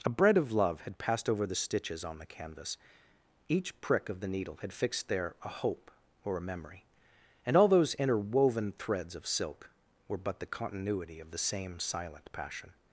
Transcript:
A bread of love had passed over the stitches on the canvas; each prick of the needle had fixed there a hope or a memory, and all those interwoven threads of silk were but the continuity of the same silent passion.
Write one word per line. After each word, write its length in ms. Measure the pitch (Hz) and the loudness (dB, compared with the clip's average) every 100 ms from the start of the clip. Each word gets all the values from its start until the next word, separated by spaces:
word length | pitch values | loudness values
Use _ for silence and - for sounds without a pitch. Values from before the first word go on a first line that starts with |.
A 60 | - | 0
bread 260 | 117 196 | 6 6
of 160 | 190 135 | 6 4
love 300 | 110 92 80 | 4 2 2
had 160 | - 98 | -10 -6
passed 320 | - 113 - | -2 0 0
over 160 | 104 | 0
the 80 | 101 | 0
stitches 500 | 92 - 104 - 82 | -2 0 -2 -2 -8
on 140 | 82 80 | -8 -10
the 80 | |
canvas; 500 | 80 - 82 76 76 - - - _ _ _ _ _ | -14 -12 -12 -10 -10 -12 -14 -20 _ _ _ _ _
each 320 | 170 185 - | -2 -2 -10
prick 280 | - 123 - | 2 2 2
of 100 | 92 | -6
the 80 | 95 | -4
needle 300 | 95 92 - | -4 -4 -8
had 120 | 98 | -10
fixed 360 | - 123 - - | -2 -2 -2 -2
there 260 | 95 87 - | -2 -2 -6
a 60 | - | -10
hope 420 | - 117 87 - _ _ _ | -2 -2 -2 -12 _ _ _
or 120 | 104 90 | -4 -4
a 100 | 90 | -4
memory, 400 | 90 76 92 _ _ _ _ _ _ | -6 -10 -16 _ _ _ _ _ _
and 100 | - | 4
all 120 | 156 208 | 6 8
those 260 | 185 147 | 8 6
interwoven 760 | - 135 113 101 123 135 113 104 | 2 2 2 2 4 4 4 -4
threads 420 | - - 95 85 | -6 -2 -2 -2
of 140 | 85 - | -10 -6
silk 440 | - 80 71 - _ _ _ - | -4 -4 -6 -18 _ _ _ -6
were 100 | 98 | -4
but 220 | 95 95 | -4 -6
the 60 | |
continuity 760 | 87 - 113 98 98 101 82 80 | -8 -6 -6 -4 -2 -2 -4 -12
of 120 | 80 | -10
the 60 | 82 | -6
same 440 | - 101 92 85 | -4 -4 -6 -8
silent 480 | - 85 87 76 - | -6 -6 -6 -12 -12
passion. 440 | 80 69 - - - _ | -10 -8 -10 -14 -20 _